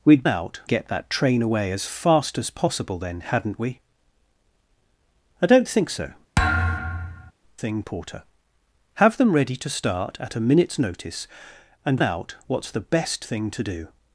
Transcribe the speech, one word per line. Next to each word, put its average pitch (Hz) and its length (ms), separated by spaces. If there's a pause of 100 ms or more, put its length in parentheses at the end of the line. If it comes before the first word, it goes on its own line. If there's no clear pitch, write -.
We'd 151 240
out 92 380
get - 240
that - 220
train 127 320
away 110 300
as 98 140
fast - 520
as 117 120
possible 101 480
then, 87 220
hadn't 107 380
we?" 117 220 (1600)
"I 180 40
don't 247 220
think - 240
so," - 220 (1500)
thing 107 280
Porter. - 380 (720)
"Have 220 220
them 233 160
ready 131 240
to - 120
start 98 520
at - 140
a 117 60
minute's 143 380
notice, 90 480 (580)
and 135 160
out 95 340 (120)
what's - 240
the 110 100
best - 440
thing 107 260
to 117 120
do." 85 260 (260)